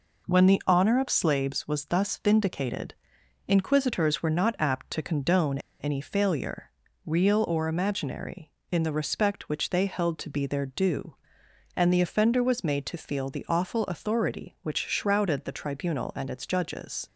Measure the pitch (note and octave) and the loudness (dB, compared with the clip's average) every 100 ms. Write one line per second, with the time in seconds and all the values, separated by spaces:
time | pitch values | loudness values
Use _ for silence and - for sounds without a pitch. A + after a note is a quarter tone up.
0 | _ _ - F3+ F#3 G3 - F3 G3 B3 | _ _ 2 6 6 6 4 4 4 2
1 | C4+ - E3 C#3 C3+ - - D3 - F3+ | 0 0 2 2 0 -4 -4 -4 0 -2
2 | G3+ - G#3 G#3+ G3+ - C3 - G#2+ - | 0 -2 2 2 2 -2 -4 -4 -8 -12
3 | _ _ _ _ - G3 F#3 C#4 C4+ - | _ _ _ _ 2 2 4 2 2 0
4 | D#3 D3+ D#3+ D#3+ G3+ - D3 C3 - - | 0 2 0 2 0 0 -2 -2 -4 -8
5 | - D3+ C#3 F#3 D3+ C#3 - _ D3 C#3 | -2 -2 2 2 2 -2 -8 _ -4 -4
6 | - G3 G3+ D3 - - - _ _ _ | -2 0 0 0 -4 -8 -14 _ _ _
7 | E3+ E3 F#3+ G#3 A3 E3 D#3+ E3 G3 G3 | -2 2 4 2 2 0 0 0 -2 -2
8 | C3+ - - - - _ _ E3+ D#3+ D3 | -4 -6 -8 -10 -16 _ _ 0 0 -2
9 | D3+ - G#3 - - D3+ - F3+ G3 - | -4 0 0 -2 -8 -6 -2 0 0 0
10 | E3+ E3 D3+ C#3+ C#3 C#3+ C#3 - F#3+ C3 | -2 -2 -6 -4 -2 -2 -4 -2 0 0
11 | - - _ _ _ _ _ - F3 F3+ | -6 -18 _ _ _ _ _ 0 4 4
12 | F3 - A3 B3 B3 B3 D#3 C#3+ C#3 D#3+ | 2 2 2 2 0 0 0 -2 -4 -10
13 | - C#3 C3+ C3 - E3 F#3 A3+ - E3 | -6 -4 -4 -6 -2 -2 0 -2 -2 -4
14 | - A#3 D#3+ - E3 _ D#3+ - - - | -2 0 0 -4 -12 _ -6 -4 -4 -2
15 | G3+ G3+ G3 D3 - - D3 C#3+ F3 C#3+ | 0 2 2 0 -4 -6 -6 -4 -2 -2
16 | - - C3+ B2+ - F3+ E3+ - - - | -4 -6 -6 -8 -4 -4 -2 -8 -8 -12
17 | - | -12